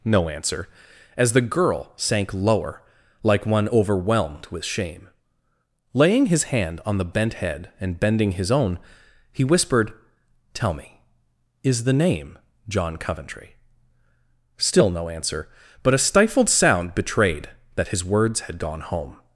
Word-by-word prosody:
No 105 -8 +2
answer, 75 - -4 0.5
as 125 -1 +3
the 130 - +6
girl 170 +9 -1
sank 105 -4 -1
lower, 100 +1 -1 0.4
like 105 -2 +3
one 110 0 +1
overwhelmed 105 -6 0
with - - -9
shame. - - -6 0.8
Laying 190 - +5
his 165 -6 +3
hand 90 - -3
on 105 -2 -2
the 95 - -2
bent 110 +6 -2
head, - - -6
and 90 -3 -6
bending 105 0 +2
his 95 +3 -3
own, 100 -11 +1 0.5
he - - -1
whispered, 130 -8 +3 0.6
"Tell - - -2
me, - - -17 0.6
is 130 -3 +1
the 130 +2 +2
name 135 - 0 0.3
John 90 -6 -3
Coventry?" - - -10 1.0
Still - - +5
no 85 -1 -6
answer, 80 -1 -5 0.3
but 130 - +4
a 135 - +4
stifled 205 - +5
sound 90 - +4
betrayed 100 -10 0 0.3
that - - -2
his 95 -5 -2
words 110 +3 +1
had 85 - -12
gone 80 -1 -7
home. - - -8
110 Hz, 145 wpm, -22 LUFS, 90-130 Hz, 1.0 s, the